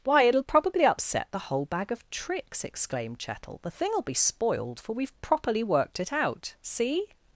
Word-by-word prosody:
"Why, 280 +1 +7
it'll 245 +2 +6
probably 340 +6 +3
upset - - +3
the 195 0 -7
whole 135 +1 -2
bag 180 +8 -4
of 235 - -7
tricks!" 365 +1 -4
exclaimed 120 -2 -4
Chettle. 115 -3 -9
"The 175 - -7
thing'll 385 - -2
be - - -7
spoiled 120 - +2
for 220 - -7
we've 265 +3 -6
properly 245 -8 +1
worked 205 -4 +1
it 180 - -4
out. 300 +1 -2
See?" 280 +11 +2
235 Hz, 180 wpm, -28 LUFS, -, -, Why